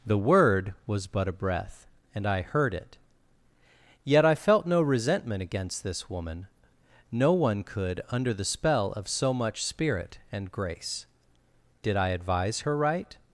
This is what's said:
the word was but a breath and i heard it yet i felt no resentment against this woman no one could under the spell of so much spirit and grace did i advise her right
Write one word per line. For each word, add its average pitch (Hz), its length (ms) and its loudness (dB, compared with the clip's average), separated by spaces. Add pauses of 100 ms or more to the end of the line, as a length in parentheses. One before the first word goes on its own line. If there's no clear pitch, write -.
the 107 120 2
word 101 560 4 (140)
was 101 200 -2
but 95 200 0
a 95 40 -4
breath 92 560 -4 (260)
and 104 120 -6
i 98 160 0
heard 131 320 -2
it - 240 -10 (1040)
yet 147 220 6
i 160 100 6
felt 202 320 2
no 175 140 4
resentment 127 640 0
against 92 420 -6
this 92 240 -6
woman 87 400 -8 (640)
no 127 200 4
one 117 320 2
could 92 360 -4 (100)
under 123 220 0
the 98 120 -4
spell 117 480 0
of 95 160 -10
so 131 260 0
much 117 300 -2
spirit - 560 -4 (120)
and 98 180 -6
grace - 560 -8 (760)
did 104 140 0
i 92 140 2
advise 90 500 -2
her 147 160 -2
right 151 400 -2 (180)